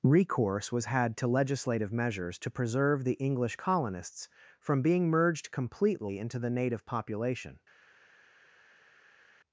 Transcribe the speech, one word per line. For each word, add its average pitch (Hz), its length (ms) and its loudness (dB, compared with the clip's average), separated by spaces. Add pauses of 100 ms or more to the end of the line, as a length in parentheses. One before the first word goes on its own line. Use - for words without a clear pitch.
Recourse 127 680 4
was 120 140 -2
had 117 320 0
to 127 100 0
legislative 123 640 0
measures 107 480 -4
to - 100 -6
preserve 135 540 0
the 127 100 0
English 131 440 0
colonists 123 720 -2 (280)
from 139 240 0
being 175 280 4
merged 165 420 2
completely 120 680 -2
into 113 220 -4
the 120 100 -2
native 123 360 -2
population. 110 760 -4 (1900)